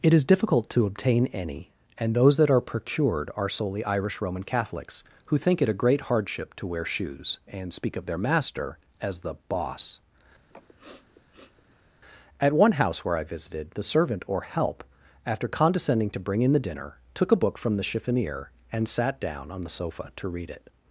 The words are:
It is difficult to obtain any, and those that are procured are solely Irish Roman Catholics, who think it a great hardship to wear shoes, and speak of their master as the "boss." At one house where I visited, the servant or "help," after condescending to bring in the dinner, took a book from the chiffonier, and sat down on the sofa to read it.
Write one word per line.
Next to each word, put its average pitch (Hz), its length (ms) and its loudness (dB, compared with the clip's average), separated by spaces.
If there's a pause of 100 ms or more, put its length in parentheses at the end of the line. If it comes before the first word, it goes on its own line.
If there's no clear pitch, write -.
It 165 120 8
is 147 100 6
difficult 147 460 4
to 113 160 4
obtain 120 400 2
any, 82 460 -8 (220)
and 113 200 -2
those 135 220 6
that 147 120 4
are 127 120 6
procured 107 760 -2
are 101 140 -2
solely 101 340 -4
Irish 101 360 -2
Roman 92 220 -4
Catholics, - 640 -6 (220)
who 151 120 0
think 180 240 2
it 123 80 4
a 104 60 0
great 127 260 2
hardship 104 540 -4
to - 100 -10
wear 85 200 -4
shoes, 73 520 -6 (100)
and 92 240 -8
speak - 240 -4
of 90 120 -6
their 85 100 -4
master 101 600 -2 (200)
as 95 200 -6
the 78 160 -8 (120)
"boss." 80 540 -2 (2250)
At 143 140 4
one 196 200 6
house 123 320 0
where 85 120 2
I 80 80 -2
visited, 80 480 -8
the 104 100 -6
servant 139 460 0
or 98 140 -2
"help," - 420 -4 (420)
after 117 220 -4
condescending 151 640 2
to 104 100 -8
bring 101 220 0
in 131 100 6
the 143 100 4
dinner, 73 380 -8 (140)
took 185 180 4
a 196 100 4
book 104 160 0
from 107 160 0
the 98 100 0
chiffonier, 95 680 -2 (180)
and 113 180 0
sat 123 300 2
down 73 320 -8
on 92 120 -8
the 82 140 0
sofa - 380 -4
to - 140 -6
read 87 220 -6
it. - 200 -16 (200)